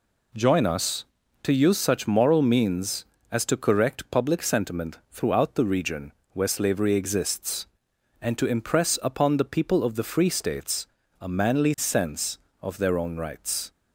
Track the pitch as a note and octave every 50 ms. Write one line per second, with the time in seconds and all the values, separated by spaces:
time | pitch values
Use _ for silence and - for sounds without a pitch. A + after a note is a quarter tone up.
0 | _ _ _ _ _ _ _ A2 A2 B2+ D3+ F3 A#2+ F2 E2 F#2 - - - -
1 | - _ _ _ _ _ _ _ - - C#3+ C3 C#3 E3+ G3+ - - - C3 -
2 | - A2+ G#2 G#2+ A#2+ C#3+ E3 D#3+ C#3+ A#2+ A#2 B2+ A#2 G2 F2+ F2+ F#2+ G2 - -
3 | - _ _ _ _ _ A#2 A#2 - - C3 A#2+ - - G#2 G2+ A2 C#3 - -
4 | - _ - B2+ B2+ C#3+ E3 E3+ - - - A2+ F#2+ - F2 E2+ E2 D#2+ D2+ -
5 | _ _ - - - A2+ F#2 G#2+ - - _ - B2 G2 F#2+ F#2 E2 - E2 D2
6 | C#2+ C#2+ _ _ _ _ _ F#2+ F#2+ G2 - - G2+ G2 G2 F#2+ G#2+ G#2 G2+ G2+
7 | F#2+ G2 G2+ G2 E2+ - - - - - - - - _ _ _ _ _ _ _
8 | _ _ _ _ - A#2 A#2 - C3+ G#2+ A#2+ A#2 - - - D#3+ E3+ - - -
9 | - C3 - - D3 C#3+ D3 C#3 C#3 - - D#3+ D#3 - F#3+ E3 A2 B2 A2 A2+
10 | A2 - - D#3+ F3+ F3+ - - - - D2 C#2 - - - - - _ _ _
11 | _ _ _ _ F#2+ F2+ F2+ F#2 G2+ A2+ C3 C#3+ D3 D3+ D3+ - - - - A#2+
12 | F2+ D#2 C#2+ - - - - _ _ _ _ _ - G2 F#2 - G2 F#2 F2+ F2
13 | E2+ E2+ E2 E2 E2 D2+ C#2 - _ - - - - - _ _ _ _